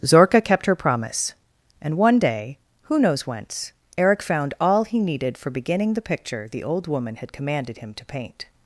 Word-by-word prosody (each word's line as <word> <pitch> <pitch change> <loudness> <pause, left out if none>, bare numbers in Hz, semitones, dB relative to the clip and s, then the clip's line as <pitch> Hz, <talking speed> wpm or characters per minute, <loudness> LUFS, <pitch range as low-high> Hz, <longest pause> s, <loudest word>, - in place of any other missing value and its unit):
Zorka 180 - +8
kept 190 -3 +2
her 190 - +4
promise; 115 -9 -1 0.5
and 155 +2 -4
one 230 +4 +6
day, 115 - -2 0.3
who 310 0 0
knows 155 - +2
whence, 115 -5 -7 0.3
Eric 195 +3 +4
found 145 -6 -2
all 200 +5 +4
he 230 +2 -2
needed 140 - -2
for - - -7
beginning 170 - -2
the 230 - -3
picture 125 - -6
the - - -9
old 170 +5 -4
woman 120 -7 -4
had - - -13
commanded 140 -4 -5
him 110 -2 -14
to 125 - -14
paint. 130 -5 -11
150 Hz, 185 wpm, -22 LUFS, 125-195 Hz, 0.5 s, Zorka